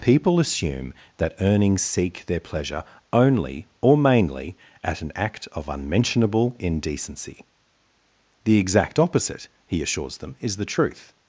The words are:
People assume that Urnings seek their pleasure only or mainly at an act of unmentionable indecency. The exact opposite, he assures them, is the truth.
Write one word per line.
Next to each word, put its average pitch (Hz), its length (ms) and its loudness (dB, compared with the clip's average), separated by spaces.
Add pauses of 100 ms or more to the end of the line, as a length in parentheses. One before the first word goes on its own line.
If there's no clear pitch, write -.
People 156 380 4
assume 67 560 -4 (220)
that 82 200 -2
Urnings 98 440 4
seek - 460 -4
their 87 140 -2
pleasure 76 440 -8 (280)
only 110 560 2 (140)
or 139 160 6
mainly 92 580 2 (260)
at 80 200 -4
an 76 120 -8
act 101 380 -6
of 76 160 -8
unmentionable 107 880 0
indecency. 78 880 -6 (1000)
The 107 120 6
exact 95 400 2
opposite, - 520 0 (160)
he 82 160 -2
assures 69 360 -6
them, 76 220 -14
is 104 160 -6
the 101 80 -6
truth. - 480 -4 (160)